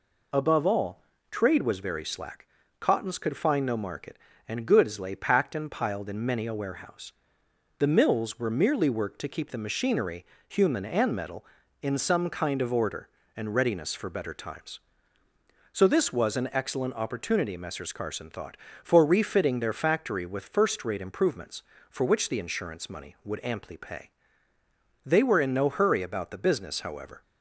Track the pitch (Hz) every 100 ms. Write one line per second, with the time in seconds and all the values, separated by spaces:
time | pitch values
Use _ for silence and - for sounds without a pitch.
0 | _ _ _ 139 139 160 160 220 95 -
1 | _ _ _ - 240 311 127 95 95 80
2 | 80 - 76 - _ _ _ _ - 208
3 | 190 - 156 139 160 143 135 117 98 78
4 | - - _ _ - 117 113 214 127 101
5 | 92 98 - 127 - 156 151 - 113 101
6 | 101 101 120 120 113 110 98 92 - -
7 | - _ _ _ _ _ _ _ 143 165
8 | 294 123 113 - 117 113 214 294 151 113
9 | 101 - - - - 117 107 - 262 190
10 | 92 85 _ _ _ - 190 110 98 180
11 | 247 107 80 85 _ _ _ _ 139 139
12 | - 175 175 - 151 139 123 120 107 82
13 | - _ _ - 110 110 127 92 76 -
14 | 98 90 87 76 - 78 - - _ _
15 | _ _ _ _ _ _ _ - 190 311
16 | - 123 110 123 127 135 - 135 127 117
17 | 110 120 - 220 117 87 87 - 85 -
18 | 85 - 78 - 73 - - - - 170
19 | 151 190 214 202 151 127 113 104 156 160
20 | - 98 87 98 - - 214 - 117 101
21 | 92 - 185 113 - - _ - _ -
22 | 135 220 - 117 85 - 85 80 - 85
23 | 71 - 101 107 123 110 - 82 - 82
24 | - _ _ _ _ _ _ _ _ _
25 | 135 175 262 185 135 131 139 - 196 117
26 | 90 98 87 101 185 131 90 - - 73
27 | 69 - _ _